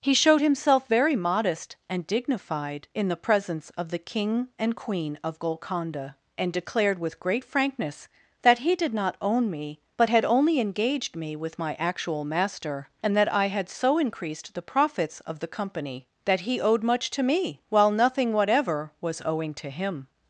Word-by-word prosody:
He 275 0 +4
showed 310 +2 +8
himself 280 -2 +4
very 260 +5 +4
modest 180 -2 -1
and 180 -3 -3
dignified 160 - -3
in 210 -3 0
the 175 - -1
presence 175 -4 0
of 175 -1 -6
the 175 - -4
King 220 +7 -2
and 230 +1 -1
Queen 160 -8 -5
of 160 0 -5
Golconda, 165 -4 -5 0.2
and 180 - -1
declared 195 +2 0
with 165 -1 -5
great 205 +8 -1
frankness 265 - -2 0.3
that 240 -1 +8
he 345 +7 +2
did 330 -9 -1
not 195 -4 -1
own 225 +2 +1
me, 150 -2 -8 0.2
but 235 -1 +4
had 230 -1 +5
only 280 +5 +4
engaged 225 - -1
me 155 -2 -6
with 160 +2 -7
my 160 -3 -3
actual 165 -3 -3
master, 155 -4 -3
and 210 -1 +1
that 210 0 +4
I 200 -1 +3
had 195 -2 -3
so 260 +3 +2
increased 190 - -3
the 175 - -5
profits 180 - 0
of 160 -1 -10
the 165 - -5
company 160 -11 -7 0.2
that 190 -2 +3
he 250 +7 -2
owed 220 +2 +3
much 240 +2 +1
to 275 - -1
me, 315 +7 0
while 210 -1 +7
nothing 240 +2 +2
whatever 205 - +2
was 165 -1 -5
owing 160 -1 -2
to 145 -1 -9
him. 155 -3 -5
195 Hz, 180 wpm, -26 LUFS, 160-240 Hz, 0.3 s, showed